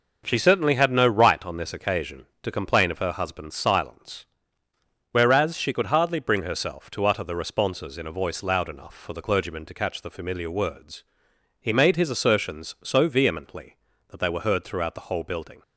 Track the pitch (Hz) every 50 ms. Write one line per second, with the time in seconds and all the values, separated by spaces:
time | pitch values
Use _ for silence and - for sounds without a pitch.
0 | _ _ _ _ _ - 127 113 - 180 196 190 160 147 143 123 139 131 127 123
1 | 127 123 104 104 117 113 82 - - 90 85 85 85 - - - - 101 95 85
2 | 78 71 71 67 - _ _ _ - - - 107 98 - - 110 95 87 85 -
3 | 98 90 85 - 90 80 - - 78 78 - - - 113 98 90 76 62 - _
4 | _ - - - - _ _ _ _ _ _ _ _ _ _ _ _ _ _ _
5 | _ _ - 120 120 120 131 139 151 165 165 - - - 120 - 113 92 135 160
6 | 170 170 170 156 - - 107 98 82 90 82 - - 82 69 69 - - - -
7 | 101 104 101 - 92 80 87 87 85 - _ - 104 95 90 - 87 71 71 85
8 | 80 80 82 92 95 87 82 - - 92 92 92 87 80 76 - 87 82 - -
9 | - - 82 82 - - 101 98 90 - 80 80 78 - - - 107 92 - -
10 | - 87 - - 87 87 92 90 85 82 85 101 101 82 69 69 73 73 - -
11 | _ _ _ _ _ _ _ _ _ _ _ _ _ 120 107 127 143 175 180 160
12 | 175 147 123 - - 123 107 101 - - 78 78 80 - - _ _ - - 131
13 | 156 165 123 135 139 113 82 78 69 - - 87 65 - _ _ _ _ _ _
14 | _ _ - 85 90 87 85 85 95 110 98 92 - - - 90 85 82 _ -
15 | - - 92 85 80 78 90 82 78 - - - _ _ _